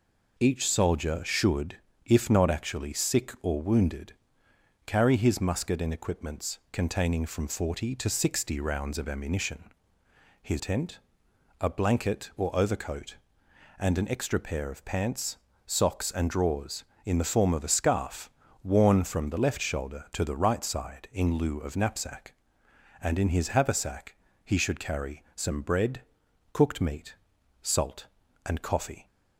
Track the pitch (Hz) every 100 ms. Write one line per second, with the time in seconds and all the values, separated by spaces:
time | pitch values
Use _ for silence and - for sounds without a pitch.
0 | _ _ _ _ 127 131 - - 90 80
1 | 80 80 78 - 104 73 73 - _ _
2 | - 117 - 104 90 78 - 78 73 -
3 | - 127 123 - 92 76 85 117 87 -
4 | - - _ _ _ _ _ _ - 110
5 | 123 123 120 101 92 85 - 85 82 78
6 | - 87 80 76 - - _ - 87 -
7 | 87 82 80 - 76 - 82 80 113 131
8 | - - 160 - - 71 73 73 71 76
9 | 73 69 69 95 - - - _ _ _
10 | _ _ _ _ - 78 - 101 170 -
11 | _ _ _ _ _ _ 90 - 98 120
12 | 101 90 - - 92 90 101 104 - 71
13 | - - _ _ _ _ - - 95 90
14 | 104 123 - 104 - 78 71 67 - 95
15 | 107 - - - _ _ - - 92 -
16 | - 92 87 92 87 71 69 - _ _
17 | - 85 85 117 95 80 - - 151 104
18 | - - - _ _ _ 92 101 104 98
19 | 90 87 76 82 135 - - 71 67 71
20 | - - 76 69 101 117 - - 67 73
21 | - 95 90 82 82 73 71 92 110 -
22 | - - - _ _ _ _ _ _ -
23 | 87 82 98 90 78 127 139 - 76 67
24 | - _ _ _ - 92 - 76 - 73
25 | 69 73 _ - - 73 69 87 120 131
26 | _ _ _ _ _ - 147 - 85 71
27 | - - _ _ _ _ - - 67 -
28 | - _ _ _ - 85 - 98 - 78
29 | _ _ _